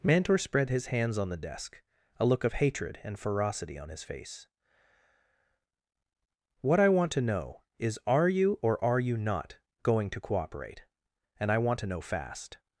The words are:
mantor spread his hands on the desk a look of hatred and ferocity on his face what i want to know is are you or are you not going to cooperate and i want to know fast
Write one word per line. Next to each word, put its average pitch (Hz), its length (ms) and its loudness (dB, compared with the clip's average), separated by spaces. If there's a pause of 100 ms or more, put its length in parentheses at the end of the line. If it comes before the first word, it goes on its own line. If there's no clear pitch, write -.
mantor 180 360 4
spread 139 300 0
his 127 180 -2
hands 117 320 0
on 98 100 -2
the 87 80 -6
desk 78 440 -12 (360)
a 113 80 2
look 123 180 4
of 120 100 0
hatred - 500 -2
and 101 160 -8
ferocity 101 580 -2
on 73 120 -10
his 80 140 -12
face - 440 -12 (2250)
what 151 180 2
i 202 100 6
want 180 240 4
to 139 80 0
know 98 420 -2 (140)
is 110 300 -2
are 151 220 4
you 190 320 2
or 113 220 2
are 120 160 4
you 123 160 0
not 107 440 -4 (240)
going 110 280 2
to 95 100 -8
cooperate 80 600 -4 (560)
and 104 120 0
i 107 60 4
want 120 220 0
to 110 80 -6
know 90 140 -4
fast - 560 -8 (240)